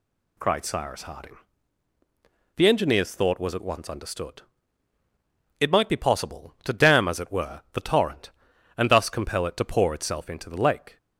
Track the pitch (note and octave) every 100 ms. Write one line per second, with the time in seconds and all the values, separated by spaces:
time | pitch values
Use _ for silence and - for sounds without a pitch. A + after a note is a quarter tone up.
0 | _ _ _ _ G#2 D2+ - E2+ C#2+ C2
1 | - C#2+ - - _ _ _ _ _ _
2 | _ _ _ _ _ - F#3 A3+ F3 G#2+
3 | F2+ - F#2+ F2+ F2+ F2+ F#2 E2 E2 D#2
4 | C#2 - D#2+ - _ _ _ _ _ _
5 | _ _ _ _ _ _ D3 F#3+ G#3+ D#3
6 | C3+ A2 D2+ - - _ - A2+ D#3 C#3+
7 | F#2 E2+ F2 F#2+ D2 E2+ _ - - D#3
8 | E2 C#2+ - _ _ _ _ - A#2 A#2
9 | - - G2+ G2+ F2 - A#2 A#2 F2+ D#2
10 | - D#2 - D#2+ - E2+ C3+ - - _
11 | _